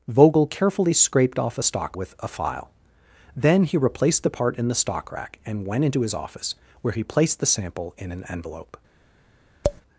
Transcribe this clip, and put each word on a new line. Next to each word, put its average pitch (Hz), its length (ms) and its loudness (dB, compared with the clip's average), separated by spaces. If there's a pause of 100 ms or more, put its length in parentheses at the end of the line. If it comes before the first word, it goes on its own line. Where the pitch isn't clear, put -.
Vogel 151 400 6
carefully 190 460 0
scraped 131 460 2
off 120 180 -4
a 127 60 -4
stock - 360 -4
with 92 260 -8
a - 80 -8
file. 65 440 -8 (640)
Then 160 280 4
he 165 140 0
replaced - 460 2
the - 60 0
part - 280 -2
in 120 100 -2
the 117 80 0
stock - 360 -4
rack - 340 -12
and 104 200 -6
went 117 200 0
into 139 160 0
his 110 120 -2
office - 420 -10 (260)
where 117 120 -2
he 110 100 -4
placed - 360 0
the - 60 -2
sample 87 520 -4
in 92 140 -10
an 90 180 -10
envelope. 82 480 -12 (1200)